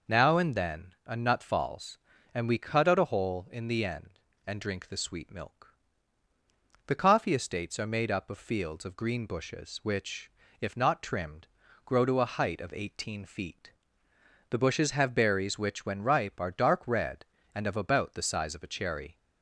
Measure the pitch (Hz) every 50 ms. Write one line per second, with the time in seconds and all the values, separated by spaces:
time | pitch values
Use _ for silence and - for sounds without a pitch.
0 | _ - 110 117 127 147 165 175 180 160 120 104 90 82 78 82 92 92 - _
1 | _ - 117 117 120 120 120 120 - - 107 85 67 62 65 - - - - _
2 | _ _ - _ _ _ _ 120 117 117 120 110 - - - 147 156 180 175 -
3 | 170 - 120 98 95 95 92 90 92 - - 120 117 117 117 113 107 92 80 73
4 | - - _ _ _ _ _ _ _ 95 104 104 - 104 95 90 - - 98 -
5 | - - - 85 - - - - - - _ _ - - _ _ _ _ _ _
6 | _ _ _ _ _ _ _ _ _ _ _ _ _ _ _ _ _ - 143 -
7 | - 190 208 226 - 202 156 123 - - - 87 85 - - - 107 107 110 113
8 | 117 107 101 95 - - 104 - - - 117 104 87 78 78 82 - 95 90 -
9 | 113 117 120 120 113 98 95 80 - - - - - - - - _ 110 101 98
10 | - - - - - - _ _ _ _ _ _ - 104 - 117 127 147 165 -
11 | - - 135 101 85 76 76 82 - _ _ _ _ - - _ _ - 127 123
12 | 127 131 131 127 123 120 - - 143 98 82 - - - - 78 104 101 _ -
13 | - - 107 101 98 - - - 95 82 - _ - - _ _ _ _ _ _
14 | _ _ _ _ _ _ _ _ _ _ - 117 127 131 - - 156 139 - 143
15 | 139 131 120 117 113 107 98 95 95 101 - - 104 101 - - - 107 98 98
16 | 101 127 147 147 107 98 _ - 87 92 92 - 123 139 180 - - 120 120 107
17 | 82 65 67 - - _ _ _ _ _ _ 104 104 104 95 107 95 - 135 131
18 | 101 - _ 90 - - - 85 78 78 78 80 - - - - 104 90 80 73
19 | - - - _ _ _ _ _